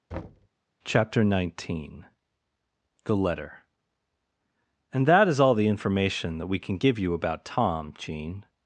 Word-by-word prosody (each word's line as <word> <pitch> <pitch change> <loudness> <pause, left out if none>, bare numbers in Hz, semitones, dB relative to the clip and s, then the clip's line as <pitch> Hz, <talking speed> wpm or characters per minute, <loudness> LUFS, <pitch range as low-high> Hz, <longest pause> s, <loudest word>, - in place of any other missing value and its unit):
CHAPTER 110 +1 +2
nineteen 85 -5 -3 1.0
THE 110 - 0
LETTER 85 -6 -3 1.3
"And 130 0 +1
that 180 +6 +8
is 145 -4 +1
all 130 -2 +7
the 105 -1 +2
information 95 -5 -1
that 85 - -8
we 95 0 -1
can 95 +2 -6
give 135 0 +2
you 90 -3 -2
about 85 - -4
Tom, 80 -2 -2
Jean." 80 +6 -10
95 Hz, 125 wpm, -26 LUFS, 85-110 Hz, 1.3 s, that